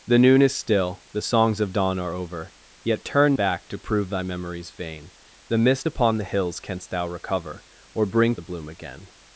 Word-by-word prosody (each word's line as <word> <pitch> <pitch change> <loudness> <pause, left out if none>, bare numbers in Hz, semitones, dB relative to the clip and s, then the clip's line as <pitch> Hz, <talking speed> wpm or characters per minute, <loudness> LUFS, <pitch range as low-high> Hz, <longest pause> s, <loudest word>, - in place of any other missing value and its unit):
The 120 0 +6
noon 130 +2 +8
is 135 0 +5
still; 100 -6 0
the 105 - -3
songs 110 -2 +2
of 100 -3 0
dawn 95 -1 0
are 90 -2 -4
over; 90 -2 -8 0.3
Yet - - -1
turn 145 0 +4
back - - -1
to - - -7
prove 105 -3 -2
thy 95 -2 -3
memories 90 -2 -7
vain. 80 -1 -11 0.4
The 115 - +1
mist 130 +6 +3
upon 115 -7 +2
the 105 - -4
hills 95 -2 -2
canst 95 -2 -9
thou 90 -1 -2
recover, 85 -2 -6 0.3
Or 110 - +2
bring 115 +3 +3
the 120 - -6
bloom 85 -4 -10
again? 80 - -14
95 Hz, 200 wpm, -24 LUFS, 90-115 Hz, 0.4 s, noon